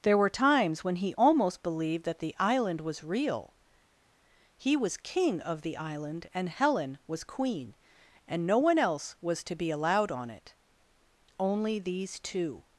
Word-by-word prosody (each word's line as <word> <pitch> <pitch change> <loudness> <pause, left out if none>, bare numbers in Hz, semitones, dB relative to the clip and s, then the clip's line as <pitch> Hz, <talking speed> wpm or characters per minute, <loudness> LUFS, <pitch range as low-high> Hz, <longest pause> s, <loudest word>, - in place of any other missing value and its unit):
There 205 -1 +6
were 200 -1 +5
times 245 - +4
when 185 -1 0
he 185 0 -2
almost 230 - +5
believed 165 -1 -3
that 165 -1 -3
the 160 -2 -6
island 195 -4 +2
was 160 0 -7
real. 210 - -2 1.0
He 275 +3 +2
was 205 - -1
king 360 -4 0
of 165 -2 -6
the 160 -2 -5
island 155 +1 -8
and 185 0 -2
Helen 175 - +1
was 160 +1 -6
queen, 245 - -4 0.5
and 170 +2 -2
no 210 +5 +5
one 330 +5 +6
else 150 - 0
was 170 -1 -2
to 175 - -6
be 165 -1 -2
allowed 170 +8 +2
on 125 -2 -6
it. 110 - -19 0.8
Only 210 +3 0
these 185 0 -5
two. 170 -8 -5
180 Hz, 165 wpm, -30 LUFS, 160-215 Hz, 1.0 s, There